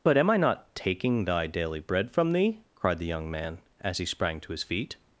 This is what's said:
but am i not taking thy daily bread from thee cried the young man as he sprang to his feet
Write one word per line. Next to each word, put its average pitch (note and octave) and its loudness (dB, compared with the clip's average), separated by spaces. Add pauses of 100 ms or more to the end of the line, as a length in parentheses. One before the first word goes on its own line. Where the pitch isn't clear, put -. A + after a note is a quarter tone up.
but D3 6
am D#3+ 6
i A3 4
not D3+ 0
taking A2+ 0
thy E2+ 0
daily E2 -2
bread F#2 -2
from E3 2
thee G#3 0 (140)
cried F2+ 0
the E2+ -6
young D#2+ -4
man D#2+ -6 (200)
as F#2+ -4
he F2+ -2
sprang E2 -4
to - -12
his D#2+ -6
feet - -6 (240)